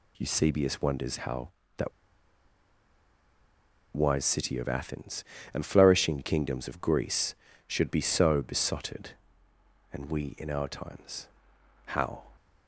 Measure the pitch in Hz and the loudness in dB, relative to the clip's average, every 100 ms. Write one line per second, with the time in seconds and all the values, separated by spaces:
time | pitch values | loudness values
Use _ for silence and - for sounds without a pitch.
0 | _ _ - - 80 71 69 - 71 67 | _ _ -4 2 2 2 -2 0 -2 -2
1 | 62 - - 64 64 _ _ - - _ | -6 -6 -6 -6 -8 _ _ -6 -6 _
2 | _ _ _ _ _ _ _ _ _ _ | _ _ _ _ _ _ _ _ _ _
3 | _ _ _ _ _ _ _ _ _ 71 | _ _ _ _ _ _ _ _ _ 0
4 | 73 69 - - - 64 62 65 - 64 | 2 2 0 -2 -4 -4 -2 -4 -6 -12
5 | - - - - - - 73 98 95 92 | -10 -14 -14 -18 -8 -8 4 10 10 10
6 | - 71 - 80 69 64 - - - 73 | 2 -2 0 0 0 -4 -6 -4 2 2
7 | 57 - - - - - _ - 80 80 | 2 -4 -4 -8 -20 -20 _ -2 0 0
8 | - - 85 73 65 - - 78 - - | -2 4 4 4 0 -4 -4 -4 -8 -12
9 | - - _ _ _ _ _ _ _ - | -14 -18 _ _ _ _ _ _ _ -12
10 | 71 78 71 - 76 71 69 - - - | -4 -4 -4 -8 -4 -4 -4 -8 -12 -14
11 | - - - - _ _ _ _ - 71 | -14 -14 -14 -20 _ _ _ _ -6 -2
12 | 64 - - - _ _ | -2 -6 -16 -20 _ _